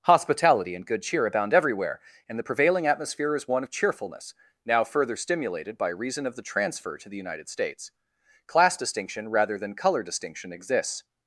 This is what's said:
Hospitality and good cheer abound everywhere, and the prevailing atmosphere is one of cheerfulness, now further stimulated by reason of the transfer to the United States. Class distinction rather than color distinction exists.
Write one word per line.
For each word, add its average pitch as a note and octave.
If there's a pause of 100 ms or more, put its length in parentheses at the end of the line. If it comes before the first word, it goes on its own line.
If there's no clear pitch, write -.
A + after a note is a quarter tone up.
Hospitality C#3+
and F2+
good A2
cheer C#3
abound G#2
everywhere, G2+ (260)
and A2+
the A#2
prevailing D#3
atmosphere D3
is C3+
one B2+
of C3
cheerfulness, - (300)
now A#2
further B2
stimulated G#2+
by F#2+
reason B2+
of A#2
the A#2
transfer F2
to -
the G2+
United E2
States. - (560)
Class F3
distinction A2
rather G#2+
than G2+
color D#3
distinction F2
exists. F#2 (240)